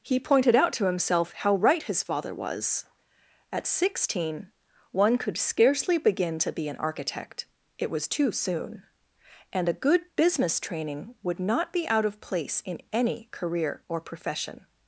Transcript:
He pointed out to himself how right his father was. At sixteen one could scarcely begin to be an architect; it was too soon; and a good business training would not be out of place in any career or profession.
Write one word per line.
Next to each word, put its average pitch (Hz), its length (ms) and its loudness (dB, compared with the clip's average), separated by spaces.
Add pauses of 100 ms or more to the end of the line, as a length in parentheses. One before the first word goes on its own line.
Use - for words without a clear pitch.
He 254 180 0
pointed 262 360 6
out 233 180 4
to 208 120 0
himself 180 480 2
how 202 220 2
right 233 280 4
his - 200 -2
father 151 300 -4
was. - 520 -4 (640)
At - 160 -4
sixteen - 840 -2 (400)
one 226 280 4
could - 180 -4
scarcely 285 600 2
begin 175 400 0
to 156 140 -2
be 151 160 -4
an 143 80 -6
architect; - 720 -6 (300)
it - 140 -4
was 156 160 -4
too 277 240 0
soon; - 540 -6 (680)
and 175 160 0
a 170 40 2
good 311 280 2 (160)
business 294 420 2
training 156 640 -6
would 175 160 -2
not 220 340 -2
be 339 160 -2
out 220 160 2
of 208 160 -4
place - 440 -4
in 180 160 -8 (120)
any 220 380 0
career 165 580 -2
or 165 120 -2
profession. - 680 -8 (200)